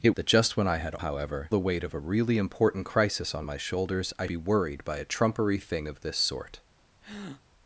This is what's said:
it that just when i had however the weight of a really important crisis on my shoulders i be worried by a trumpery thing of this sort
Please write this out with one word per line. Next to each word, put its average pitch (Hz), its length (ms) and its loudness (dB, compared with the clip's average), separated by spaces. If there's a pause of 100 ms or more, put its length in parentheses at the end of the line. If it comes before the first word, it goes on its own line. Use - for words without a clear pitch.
it 110 120 8
that - 100 -2
just 113 300 4
when 104 100 4
i 85 120 2
had 78 180 -4
however 73 520 -4
the 107 100 2
weight 90 240 2
of 85 120 -6
a 78 40 -6
really 107 400 2
important 95 480 2
crisis - 480 0
on 76 100 -6
my 73 140 -6
shoulders 92 640 -2
i 92 80 -2
be 85 80 -4
worried 85 480 0
by 73 140 -4
a 69 60 -8
trumpery 110 540 0
thing 80 300 -6
of 76 140 -10
this 76 160 -6
sort - 420 -4 (1040)